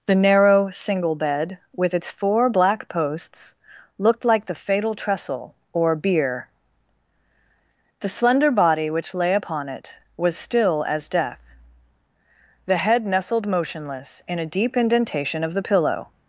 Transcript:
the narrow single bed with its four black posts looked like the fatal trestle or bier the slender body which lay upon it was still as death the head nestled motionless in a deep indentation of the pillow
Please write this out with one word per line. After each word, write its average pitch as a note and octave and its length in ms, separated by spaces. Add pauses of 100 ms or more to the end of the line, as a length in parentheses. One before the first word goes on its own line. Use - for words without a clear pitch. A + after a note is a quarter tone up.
the F#3+ 80
narrow G3 560
single F3+ 440
bed D3+ 440 (160)
with F3+ 180
its F3 160
four A3 400
black G#3 380
posts - 680 (420)
looked A3+ 280
like A3 200
the E3+ 100
fatal G#3 400
trestle D#3 580 (200)
or E3 220
bier D3+ 520 (1500)
the G3+ 100
slender B3+ 400
body E3 400
which D#3+ 240
lay F3+ 220
upon D#3 340
it - 260 (220)
was E3+ 200
still F#3+ 480
as D3 220
death D3 460 (1120)
the F#3 120
head A3 280
nestled G3+ 420
motionless D3+ 800
in F3 120
a E3 60
deep G3+ 320
indentation A3+ 680
of D#3+ 100
the F#3+ 100
pillow D#3+ 480 (180)